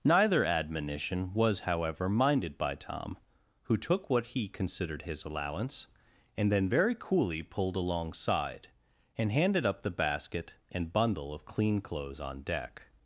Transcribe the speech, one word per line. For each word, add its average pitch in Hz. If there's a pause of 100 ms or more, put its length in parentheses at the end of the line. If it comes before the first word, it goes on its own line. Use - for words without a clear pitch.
Neither 175
admonition 80
was, 110
however, 85
minded 110
by 73
Tom, - (440)
who 113
took -
what 120
he 110
considered 82
his 78
allowance, 76 (480)
and 104
then 98
very 180
coolly 95
pulled 95
alongside, 85 (460)
and 107
handed 165
up 98
the 101
basket 78 (160)
and 85
bundle 92
of 76
clean 107
clothes 71
on 69
deck. 71 (180)